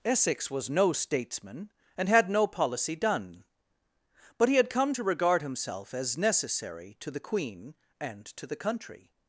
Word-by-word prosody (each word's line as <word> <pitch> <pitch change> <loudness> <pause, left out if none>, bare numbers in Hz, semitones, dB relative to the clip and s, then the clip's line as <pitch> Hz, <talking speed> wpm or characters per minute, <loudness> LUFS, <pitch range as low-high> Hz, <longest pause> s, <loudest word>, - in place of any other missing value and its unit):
Essex 245 +2 +2
was 135 -2 -4
no 180 +4 +4
statesman, 130 - -4 0.2
and 185 +1 -2
had 230 -3 +7
no 210 +1 +3
policy; 150 -3 -1
done 100 - -2 0.9
but 235 +2 +5
he 275 - +4
had 250 -1 +5
come 265 +3 +1
to 245 -2 -4
regard 175 -2 +3
himself 130 -7 -6
as 130 +2 -2
necessary 105 - 0
to 150 - -8
the 145 - -7
Queen 145 - -6 0.2
and 110 -8 -9
to - - -12
the 150 - -6
country. 220 +6 -7
170 Hz, 160 wpm, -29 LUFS, -, 0.9 s, had